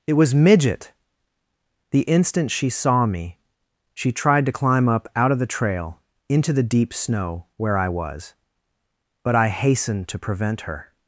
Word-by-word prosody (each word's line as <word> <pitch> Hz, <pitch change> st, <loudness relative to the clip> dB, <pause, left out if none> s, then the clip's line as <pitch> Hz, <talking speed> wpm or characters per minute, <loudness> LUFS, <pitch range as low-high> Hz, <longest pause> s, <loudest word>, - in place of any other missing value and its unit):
It 155 Hz, -, +1 dB
was 150 Hz, -3 st, +4 dB
Midget! 150 Hz, -, +4 dB, 1.0 s
The 140 Hz, -, +3 dB
instant 165 Hz, -2 st, +1 dB
she 130 Hz, +3 st, -1 dB
saw 125 Hz, -1 st, +2 dB
me, 90 Hz, -4 st, -6 dB, 0.6 s
she 130 Hz, -, -2 dB
tried 145 Hz, +3 st, +2 dB
to -, -, +1 dB
climb 130 Hz, -2 st, +1 dB
up 115 Hz, -1 st, -1 dB
out 130 Hz, +4 st, +3 dB
of 130 Hz, -, -1 dB
the 130 Hz, -, -3 dB
trail 90 Hz, -7 st, -4 dB, 0.3 s
into 155 Hz, +3 st, +1 dB
the 135 Hz, -2 st, +1 dB
deep 120 Hz, 0 st, 0 dB
snow 90 Hz, -7 st, -4 dB
where 105 Hz, -2 st, -2 dB
I 95 Hz, -1 st, 0 dB
was, 85 Hz, -3 st, -8 dB, 0.9 s
but 120 Hz, -1 st, 0 dB
I 115 Hz, -1 st, +4 dB
hastened 110 Hz, -4 st, -1 dB
to -, -, -7 dB
prevent 105 Hz, +1 st, -5 dB
her. -, -, -11 dB
120 Hz, 165 wpm, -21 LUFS, 100-140 Hz, 1.0 s, was